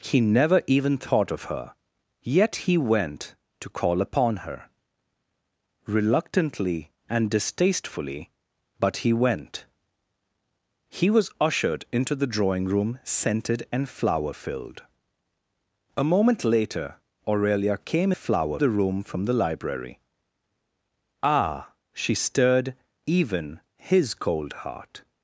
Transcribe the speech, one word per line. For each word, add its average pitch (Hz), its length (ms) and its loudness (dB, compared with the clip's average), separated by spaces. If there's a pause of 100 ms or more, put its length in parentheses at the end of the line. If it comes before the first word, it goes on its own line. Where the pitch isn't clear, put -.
He - 180 2
never 131 460 4
even 139 320 2
thought 107 340 0
of 78 140 -6
her. 64 280 -8 (480)
Yet 175 460 0
he 180 100 2
went 107 580 0 (240)
to - 100 -12
call 87 320 0
upon 117 360 0
her. 73 320 -10 (1160)
Reluctantly 107 1040 0 (180)
and 117 200 0
distastefully, 90 1000 -2 (480)
but 98 180 0
he 117 160 2
went. 117 520 -2 (1200)
He - 200 0
was 214 300 2
ushered 92 520 0
into 127 240 0
the 135 120 -2
drawing 95 380 0
room 101 380 0
scented 113 680 -2
and 131 160 -4
flower 78 460 -2
filled. 65 480 -10 (1120)
A 127 80 0
moment 208 400 2
later 107 520 0 (320)
Aurelia 104 500 2
came 180 360 -2
flower 78 460 -2
the 143 120 2
room 98 340 0
from 92 240 -4
the 123 60 0
library. 73 680 -4 (1200)
Ah, 101 460 0 (240)
she - 220 -2
stirred 127 600 2 (320)
even 95 540 -2 (160)
his 175 380 2
cold 78 380 -4
heart. - 520 -14 (180)